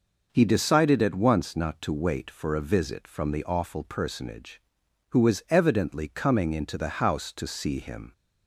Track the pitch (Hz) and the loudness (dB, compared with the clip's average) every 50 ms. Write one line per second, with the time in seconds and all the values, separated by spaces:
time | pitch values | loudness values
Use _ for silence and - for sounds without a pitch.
0 | _ _ _ _ _ _ _ 127 117 95 110 - - - 160 151 160 147 143 110 | _ _ _ _ _ _ _ 4 4 6 4 2 4 4 4 4 6 4 4 4
1 | 110 101 82 92 104 127 120 90 78 - - 82 82 80 76 _ - - 78 73 | 4 0 2 2 4 4 4 4 0 -2 -4 -4 -4 -4 -4 _ -6 -4 -4 -2
2 | 80 90 73 65 - - - - - 78 76 78 73 73 101 95 78 - 50 50 | 0 -2 -2 -2 -6 -12 -16 -8 -4 -2 -2 -2 0 2 2 2 2 0 -8 -12
3 | _ - - - 78 73 73 76 - - 87 87 87 - - 80 76 _ - - | _ -14 -8 -4 -4 -2 -2 -4 -4 -4 -4 -4 -4 -4 -8 -10 -10 _ -6 -6
4 | 87 69 - - 65 62 55 57 - - - _ _ _ _ _ _ _ _ _ | -6 -6 -6 -8 -10 -10 -10 -12 -16 -20 -20 _ _ _ _ _ _ _ _ _
5 | _ _ - 127 113 117 104 - - _ 160 180 175 160 117 104 90 - - 73 | _ _ 2 4 4 4 2 0 -2 _ 2 4 4 4 2 2 -2 -2 -4 -6
6 | 78 76 _ - - 143 127 107 87 80 78 78 76 - - 78 78 76 - - | -8 -8 _ -4 0 2 2 2 2 0 -2 -2 -4 -6 -4 -6 -6 -6 -4 -2
7 | 123 104 80 71 - - - - 80 - - - - 78 69 64 - 62 58 55 | 0 0 0 -2 -6 -10 -10 -10 -10 -10 -8 -6 -4 -4 -4 -4 -6 -10 -12 -12
8 | 55 62 _ _ _ _ _ _ _ | -14 -16 _ _ _ _ _ _ _